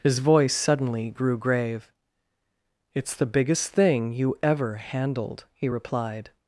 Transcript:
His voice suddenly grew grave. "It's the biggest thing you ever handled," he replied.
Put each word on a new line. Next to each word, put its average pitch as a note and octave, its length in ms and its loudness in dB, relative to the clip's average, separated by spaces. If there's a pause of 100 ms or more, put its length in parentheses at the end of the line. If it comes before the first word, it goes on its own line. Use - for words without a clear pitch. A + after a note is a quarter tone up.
His C3 160 4
voice C#3+ 340 4
suddenly A#2+ 580 -2
grew B2 260 0
grave. A#2 540 -2 (1000)
"It's - 220 -6
the D3 100 0
biggest C3+ 460 0
thing B2+ 420 2
you C3 280 0
ever C#3+ 340 0
handled," B2+ 800 -6
he - 160 -4
replied. A2+ 640 -6 (160)